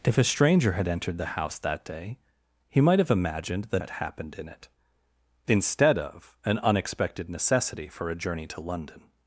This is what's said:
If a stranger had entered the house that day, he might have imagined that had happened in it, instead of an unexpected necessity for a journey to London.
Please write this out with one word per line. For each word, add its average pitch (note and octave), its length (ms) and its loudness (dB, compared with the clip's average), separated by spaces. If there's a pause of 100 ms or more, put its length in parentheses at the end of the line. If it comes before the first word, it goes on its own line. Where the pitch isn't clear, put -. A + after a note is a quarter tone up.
If B2 140 2
a C3 60 4
stranger C#3+ 500 4
had F2+ 140 0
entered F2 320 -2
the D#2+ 180 -6
house D#2 220 -6
that D2+ 260 -4
day, F2+ 320 -10 (500)
he - 140 4
might E3+ 160 6
have F#3 140 2
imagined F2+ 540 0
that F#2 180 -2
had - 200 -6
happened - 400 -8
in D#2+ 100 -10
it, - 200 -20 (800)
instead A#2+ 500 4
of D2 460 -10
an G#2+ 160 0
unexpected F#2+ 680 0
necessity F2 600 -2
for E2+ 220 -6
a E2+ 60 -4
journey E2 300 -6
to - 140 -12
London. E2 480 -10 (180)